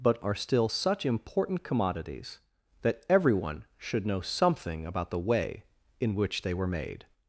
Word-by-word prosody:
But 120 Hz, -2 st, +3 dB
are 100 Hz, +1 st, 0 dB
still 115 Hz, -1 st, +2 dB
such 190 Hz, -, +1 dB
important 180 Hz, -, -1 dB
commodities 95 Hz, -, -3 dB, 0.4 s
that 115 Hz, 0 st, 0 dB
everyone 110 Hz, -, +4 dB
should -, -, -3 dB
know 100 Hz, -3 st, 0 dB
something 85 Hz, -, +1 dB
about 90 Hz, 0 st, -4 dB
the 90 Hz, -, -2 dB
way 115 Hz, +6 st, 0 dB, 0.3 s
in 115 Hz, -5 st, 0 dB
which 100 Hz, -1 st, 0 dB
they 90 Hz, -2 st, -2 dB
were 95 Hz, +1 st, -1 dB
made. 85 Hz, -5 st, -6 dB
105 Hz, 155 wpm, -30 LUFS, 90-130 Hz, 0.4 s, everyone